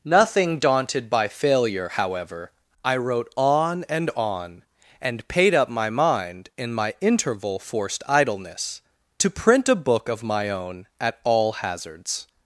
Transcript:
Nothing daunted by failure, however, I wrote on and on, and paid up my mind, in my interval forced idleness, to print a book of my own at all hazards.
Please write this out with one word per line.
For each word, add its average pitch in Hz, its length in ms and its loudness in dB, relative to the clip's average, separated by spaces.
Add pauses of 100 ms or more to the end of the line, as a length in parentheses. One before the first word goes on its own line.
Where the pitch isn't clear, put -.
Nothing 180 540 4
daunted 131 520 0
by 110 180 2
failure, 113 600 0
however, 90 600 -4 (320)
I 131 140 0
wrote 120 400 -2
on 156 500 2
and 160 280 -2
on, 90 480 -4 (360)
and 120 280 -6
paid 185 260 2
up 135 160 2
my 110 220 -2
mind, 104 680 -2
in 120 160 -8
my 110 280 -4
interval 117 580 0
forced - 480 -6
idleness, 107 760 -2 (380)
to 196 100 0
print 254 400 4
a 254 60 6
book 127 340 0
of 113 140 -4
my 104 260 -2
own 92 380 -8 (120)
at 117 240 -4
all 113 280 2
hazards. 85 760 -8 (200)